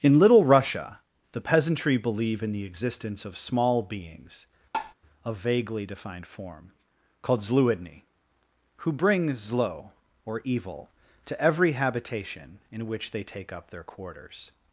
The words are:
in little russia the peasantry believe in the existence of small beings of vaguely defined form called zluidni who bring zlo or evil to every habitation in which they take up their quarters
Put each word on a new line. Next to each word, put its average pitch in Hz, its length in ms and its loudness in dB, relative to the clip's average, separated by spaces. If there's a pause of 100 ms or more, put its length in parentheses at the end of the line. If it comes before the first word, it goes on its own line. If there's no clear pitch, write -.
in 143 140 8
little 208 280 8
russia 131 520 4 (360)
the 113 80 -8
peasantry 151 560 2
believe 113 440 -2
in 107 100 -4
the 101 120 -4
existence 101 640 -6
of 92 120 -12
small 123 460 0
beings 90 640 -14 (760)
of 113 140 -6
vaguely 113 480 -2
defined 92 400 -12
form 87 460 -16 (500)
called 123 180 0
zluidni 104 600 0 (760)
who 165 140 -4
bring 170 380 2
zlo 107 600 -4 (340)
or 113 180 -6
evil 95 460 -6 (340)
to - 160 -8
every 160 320 4
habitation 117 840 -6 (120)
in 113 160 -8
which 110 260 -8
they 107 100 -6
take 95 280 -12
up 87 200 -14
their 85 140 -14
quarters - 680 -16 (220)